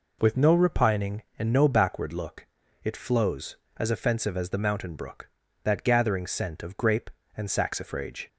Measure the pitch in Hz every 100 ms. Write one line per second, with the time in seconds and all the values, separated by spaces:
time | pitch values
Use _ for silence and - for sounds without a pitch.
0 | _ _ 110 127 151 175 175 - 117 104
1 | 101 104 - - 113 123 147 120 95 -
2 | 78 87 82 - - _ _ _ 110 -
3 | - 120 101 69 - - _ - 113 110
4 | 123 113 107 92 90 101 107 101 90 78
5 | 67 - - _ _ _ 107 98 - 120
6 | 110 95 90 - 92 78 87 - 113 107
7 | - - _ - 101 - 87 - - 69
8 | 69 64 -